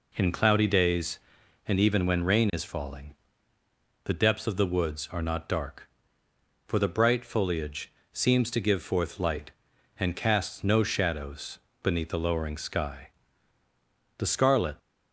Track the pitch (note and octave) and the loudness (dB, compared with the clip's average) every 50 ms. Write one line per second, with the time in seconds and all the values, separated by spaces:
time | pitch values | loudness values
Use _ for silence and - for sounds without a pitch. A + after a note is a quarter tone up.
0 | _ _ _ - G2+ F2 - - - A2 G#2+ G#2 G#2+ G2+ G2 F#2 F2+ F2 F2 F2 | _ _ _ 0 0 0 2 2 4 4 4 4 4 4 4 4 4 4 2 0
1 | E2+ - - - _ _ _ _ _ _ _ _ _ - G2+ F#2 G#2 G#2+ G2 G2+ | -2 -4 -8 -12 _ _ _ _ _ _ _ _ _ 0 2 4 4 4 4 2
2 | F2+ F2+ F2+ F2 E2+ F2+ G2+ A2+ A#2 G#2 F2+ E2 - - - D#2 C#2+ C2+ C2+ C2+ | 2 2 2 2 2 2 2 2 2 0 -2 -4 -8 -6 -6 -6 -6 -6 -8 -10
3 | C#2+ D2 - _ _ _ _ _ _ _ _ _ _ _ _ _ _ _ _ _ | -12 -14 -18 _ _ _ _ _ _ _ _ _ _ _ _ _ _ _ _ _
4 | _ - F#2 - G#2+ G#2+ G#2+ - - A2 G2 F#2+ G2+ F2+ F2+ F2+ E2+ D#2 D2+ D2+ | _ -6 -2 2 2 2 2 0 -4 -4 0 0 0 2 2 0 0 0 -2 -6
5 | - - - F2 E2 E2 D#2+ E2 - - F2+ D#2+ C#2+ C#2+ - - - _ _ _ | -10 -6 -6 -4 -2 -2 -2 -4 -4 -4 -4 -4 -4 -6 -12 -18 -20 _ _ _
6 | _ _ _ _ _ _ _ _ _ _ _ _ _ - - G2+ G2+ F#2 E2+ A2 | _ _ _ _ _ _ _ _ _ _ _ _ _ -4 0 0 0 0 2 2
7 | A2+ A#2 B2 B2 - - - A2+ G2 F2+ F2 D#2+ D2+ D2 D2 - - - _ _ | 4 4 2 0 -4 -4 -2 0 0 2 0 -2 -4 -6 -8 -12 -14 -14 _ _
8 | _ _ _ - - B2+ B2+ B2+ A#2 - - A#2 G2 G#2 G2 F2+ - - G2 F2+ | _ _ _ -2 2 2 2 2 2 0 -2 -2 0 0 0 0 -2 -2 -2 -2
9 | E2+ E2+ - - F2+ E2 D#2 D2 D2 - _ _ _ _ _ _ _ _ _ - | -2 -2 -4 -2 -2 -2 -2 -2 -8 -14 _ _ _ _ _ _ _ _ _ -4
10 | F#2+ F2+ E2+ - - A2+ G#2+ G2+ F2 - - - - G2 G#2+ A2+ G#2+ - - - | -4 -2 -2 -2 0 2 2 2 0 -4 -10 -4 0 2 2 2 2 0 0 0
11 | F#2+ E2+ D#2+ D2+ C#2+ C#2+ D2 C#2+ - - - _ _ _ _ _ - F#2+ F2 E2+ | 0 0 0 -4 -8 -10 -10 -12 -14 -14 -16 _ _ _ _ _ -2 -2 0 0
12 | E2 - - E2 E2+ E2+ E2+ E2 D#2+ D2+ D2+ D#2 - - - F2 D2+ C#2+ C#2+ C#2+ | -2 -2 -4 -2 0 0 0 0 -2 -4 -6 -8 -10 -6 -4 -4 -4 -4 -8 -12
13 | C#2+ - _ _ _ _ _ _ _ _ _ _ _ _ _ _ _ _ _ _ | -16 -20 _ _ _ _ _ _ _ _ _ _ _ _ _ _ _ _ _ _
14 | _ _ _ - G2+ - - - C3 C3+ C#3 A#2+ F2+ D#2 D2 - _ _ _ _ | _ _ _ -6 -4 -4 0 2 4 4 4 4 2 -2 -4 -8 _ _ _ _
15 | _ _ | _ _